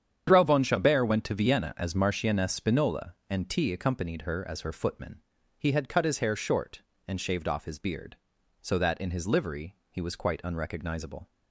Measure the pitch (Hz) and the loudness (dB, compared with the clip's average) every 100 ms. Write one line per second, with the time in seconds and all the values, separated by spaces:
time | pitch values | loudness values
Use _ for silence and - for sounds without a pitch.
0 | _ _ - 185 170 143 131 110 131 143 | _ _ 6 6 8 4 4 4 6 4
1 | 117 110 - 101 107 113 80 - 85 92 | 4 2 0 0 2 2 -2 -4 -2 2
2 | 98 - 110 101 92 - - 127 143 76 | 2 2 0 0 0 0 2 2 2 -2
3 | 85 - _ 95 87 - 135 90 131 131 | -8 -16 _ -4 -2 -2 -2 0 -2 -2
4 | 85 80 82 85 87 80 82 - 117 - | -4 -6 -4 -6 -6 -8 -8 -2 -4 -4
5 | - - _ _ _ _ 147 143 135 180 | -16 -16 _ _ _ _ 0 0 0 0
6 | 160 - 110 104 - 120 - - _ _ | 0 0 -2 -2 0 0 -2 -16 _ _
7 | - 95 - 90 80 73 - 78 98 78 | -8 -6 -2 -2 -2 -4 -6 -6 -6 -6
8 | - - _ _ _ _ - 92 87 82 | -10 -20 _ _ _ _ -2 2 2 0
9 | 92 87 85 156 104 73 82 _ _ - | -2 -2 0 0 0 -8 -10 _ _ -6
10 | 85 - 92 80 90 82 78 82 82 82 | -6 -2 -4 -2 -4 -4 -4 -6 -6 -6
11 | 78 - - _ _ | -8 -12 -16 _ _